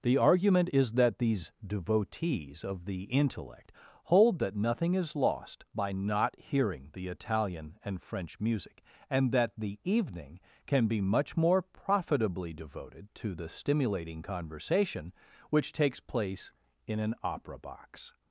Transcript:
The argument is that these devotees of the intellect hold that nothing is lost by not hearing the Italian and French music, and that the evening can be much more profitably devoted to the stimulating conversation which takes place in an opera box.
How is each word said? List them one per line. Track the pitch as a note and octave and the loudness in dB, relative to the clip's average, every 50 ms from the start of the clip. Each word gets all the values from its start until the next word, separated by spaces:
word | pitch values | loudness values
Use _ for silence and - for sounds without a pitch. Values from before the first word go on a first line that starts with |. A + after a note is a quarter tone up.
| - | 4
The | A#2+ B2+ | 4 4
argument | C3 A#2 C#3 F3+ F3+ F3+ G3+ F#3 F#3 F3 - - | 6 6 6 6 6 6 6 6 4 4 4 4
is | C#3 C3 A2+ A2 | 4 2 4 4
that | B2+ B2 A#2+ - - | 4 4 4 4 2
these | B2 A2+ A2 F#2+ D#2+ - _ _ - | 2 2 2 0 -2 -8 _ _ -8
devotees | F#2 G#2 G2+ F2 - A2 A2 G2+ _ - - E3 F3 C#3 F2+ D2 C#2 C#2+ - - | -4 -4 -4 0 2 2 2 2 _ -6 -4 -2 -2 -2 -2 -4 -8 -12 -8 -6
of | G2+ G2 F2+ F2 | -6 -6 -6 -6
the | G2 F#2+ F2+ F#2+ | -6 -6 -6 -4
intellect | - A#2+ C#3 D3 C3+ - - C#2+ B1 A#1 - _ - - - - - - - _ | 0 2 2 2 2 0 -6 -10 -12 -14 -18 _ -20 -20 -20 -20 -20 -20 -20 _
hold | - F3 F#3+ A3 A#3+ G3+ D3 | 4 6 6 6 6 4 2
that | A#3 G2 G#3 | -2 -2 0
nothing | G3+ G#3 A#2 A#2+ - E3+ E3+ F3+ | 0 0 0 0 0 0 0 0
is | F#3+ F3 D3 - | 0 -2 -2 -2
lost | C#3+ C3+ G#2+ D2+ C2 - - - _ - _ - | 0 2 2 0 -2 -8 -16 -18 _ -20 _ -4
by | A2 G2+ G2+ | -4 -2 -2
not | G2 F#2+ G2 G#2 G#2+ G#2 A2+ B2 - - | -2 -2 0 0 2 2 2 0 -2 -8
hearing | - - C#3 C#3 B2+ G#2 E2+ C2+ C2+ C#2+ - | -10 -2 0 2 2 2 0 -4 -10 -12 -10
the | F#2+ F#2 | -8 -6
Italian | F2+ F2+ _ - - A2 A2 G#2+ G2 F2+ D#2+ D#2 D#2 E2+ _ - | -6 -8 _ -4 -2 0 0 0 0 -4 -6 -8 -10 -14 _ -8
and | G#2 G2 F2 | -6 -6 -6
French | _ - - G2+ F2 D#2+ - _ | _ -8 -6 -6 -6 -8 -6 _
music, | G#2 A2+ A#2 G2+ - - _ _ _ _ - _ - _ | 0 0 0 -2 -4 -10 _ _ _ _ -20 _ -8 _
and | C3+ C3+ C3+ B2 | 0 2 2 2
that | A#2+ B2 A#2+ A2+ _ | 4 2 2 0 _
the | - A2 G2+ G2+ - _ | -4 -4 -4 -6 -4 _
evening | F3 G#3 A#3 G3+ B2+ F2 E2+ D2 C2+ E2+ F2+ _ _ _ _ _ | 0 0 0 0 -2 -8 -10 -12 -12 -16 -20 _ _ _ _ _
can | - C#3+ C3 A#2 | 0 2 2 4
be | G#2 A#2 G#2+ | 4 2 2
much | G2 F#2+ G#2 C3 C#3+ - - | 2 2 2 2 0 0 0
more | E3+ D#3+ E3+ F3+ F#3+ | 2 4 4 4 2
profitably | F3+ _ _ - - - G3+ G3 D#3+ - D#3 B2+ A2 G2+ F2 F#2 F2+ E2+ | 0 _ _ -10 -2 0 0 0 2 0 0 2 2 0 0 -4 -6 -6
devoted | E2 F2 E2 D2 C#2+ D#2+ C#2 C2 C2 D#2+ G2 - _ | -6 -8 -12 -10 -10 -12 -12 -12 -14 -18 -18 -18 _
to | - - G#2+ F2+ | -8 -6 -6 -4
the | E2 - | -4 -8
stimulating | - - - - - D3 D3+ C3+ A2 G2+ F2+ E2 E2 D#2+ D#2+ | -10 -10 -6 -2 0 0 2 2 0 0 -2 -4 -6 -8 -8
conversation | D#2+ - G2 F2+ E2+ D#2 D#2+ D2+ - - D#3+ G3+ G#3 - - F2 D#2 F2 - _ - _ - - - _ | -8 -6 -6 -6 -6 -8 -10 -12 -4 0 0 0 0 0 -4 -8 -8 -8 -14 _ -20 _ -20 -20 -8 _
which | - D3+ C#3 - | 0 0 0 0
takes | - - D3+ C#3+ - - | -2 0 0 0 0 -4
place | _ - - B2 G#2+ F#2+ G2 - - - _ _ _ _ _ _ _ | _ -6 -4 -2 -2 -2 -4 -8 -12 -16 _ _ _ _ _ _ _
in | - G#2+ G#2+ | -4 -4 -2
an | G#2+ G#2+ A2+ - - | -2 -2 -4 -2 -4
opera | F2+ F2 - _ - C#2+ C#2 | -4 -4 -6 _ -14 -14 -12
box. | - C#2 C#2 - - _ - - - - _ _ _ _ | -12 -14 -14 -14 -18 _ -20 -18 -18 -20 _ _ _ _